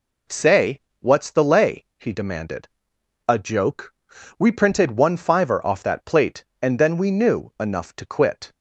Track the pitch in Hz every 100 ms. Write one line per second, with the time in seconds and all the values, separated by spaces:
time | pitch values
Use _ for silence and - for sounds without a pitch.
0 | _ _ _ - 180 185 101 135 _ _
1 | 117 147 - - 143 175 160 - _ _
2 | 123 98 98 82 80 76 _ _ _ _
3 | _ _ - 120 95 107 104 - - _
4 | _ - - _ 220 - 202 196 165 107
5 | 156 175 - 170 151 98 92 98 104 82
6 | - 160 101 - _ _ 131 120 156 170
7 | 196 196 233 95 - - 107 92 85 -
8 | - - 123 - - _